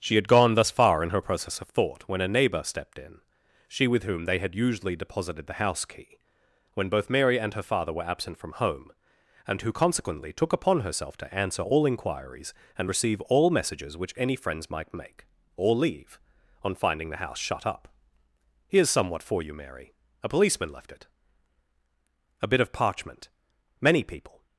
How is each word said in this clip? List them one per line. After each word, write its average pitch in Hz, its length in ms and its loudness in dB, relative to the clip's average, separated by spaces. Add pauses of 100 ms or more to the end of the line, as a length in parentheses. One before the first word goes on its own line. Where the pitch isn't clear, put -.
She - 140 0
had 107 120 4
gone 120 280 8
thus 110 160 4
far 90 320 6
in 85 80 0
her 95 100 2
process - 400 -4
of - 80 -14
thought, 78 360 -2
when 92 180 -2
a 92 60 0
neighbour 107 360 2
stepped - 340 -10
in; - 220 -18 (480)
she - 180 0
with 120 180 2
whom 87 200 -2
they 92 140 0
had 92 180 -4
usually 98 400 0
deposited 82 500 -8
the - 140 -12
house 98 240 -2
key, - 360 -18 (520)
when 95 160 -2
both 104 220 0
Mary 127 280 4
and 107 140 -2
her 104 100 -6
father 87 300 -2
were 85 160 -4
absent 87 300 -6
from 78 160 -14
home, 76 380 -4 (540)
and 98 140 -4
who 107 140 -4
consequently 85 580 -2
took 160 220 0
upon 185 260 2
herself 85 380 -6
to 69 160 -12
answer 95 280 -2
all 135 280 2
inquiries, 69 680 -6 (240)
and 95 140 -2
receive 107 320 0
all 151 300 4
messages 73 460 -4
which 90 200 -8
any 127 180 -2
friends 80 340 -6
might 80 240 -8
make, - 340 -16 (280)
or 110 220 4
leave, 123 420 -4 (460)
on 95 100 -2
finding 80 360 -2
the 78 120 -8
house 71 160 -10
shut - 260 -6
up. - 220 -8 (800)
"Here's 190 240 4
somewhat 90 320 0
for 92 200 -2
you, 76 120 -10
Mary! 67 380 -16 (320)
A 117 40 -4
policeman 143 420 2
left 69 200 -18
it." - 160 -20 (1400)
A 104 60 -4
bit 127 120 4
of 113 120 0
parchment. - 560 -2 (520)
Many 147 220 4
people - 400 -14 (160)